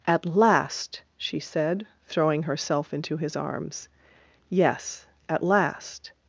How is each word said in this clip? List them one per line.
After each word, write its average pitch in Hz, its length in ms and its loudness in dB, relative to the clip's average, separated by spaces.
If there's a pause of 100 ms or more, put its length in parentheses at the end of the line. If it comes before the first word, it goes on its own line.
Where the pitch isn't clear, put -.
"At 170 180 2
last!" 180 760 2 (160)
she - 220 -6
said, 170 480 -2 (200)
throwing 156 360 2
herself 147 500 -2
into 151 240 -4
his 147 180 -4
arms. - 520 -6 (640)
"Yes, 160 560 0 (240)
at 165 140 0
last." - 680 0 (160)